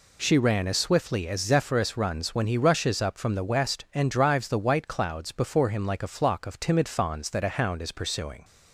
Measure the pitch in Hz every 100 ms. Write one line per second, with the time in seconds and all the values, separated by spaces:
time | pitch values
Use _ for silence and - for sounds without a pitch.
0 | _ - - 156 120 104 92 - - 175
1 | - 113 85 101 101 143 - 123 107 -
2 | 98 80 - 117 110 120 151 170 131 104
3 | 98 - 120 98 95 123 131 - - 143
4 | 143 120 143 143 - 117 107 151 - -
5 | 92 80 82 - 127 160 123 104 98 98
6 | 98 - 143 90 - - - 165 147 -
7 | 85 78 - 101 95 - 110 85 80 -
8 | - - 76 64 - - _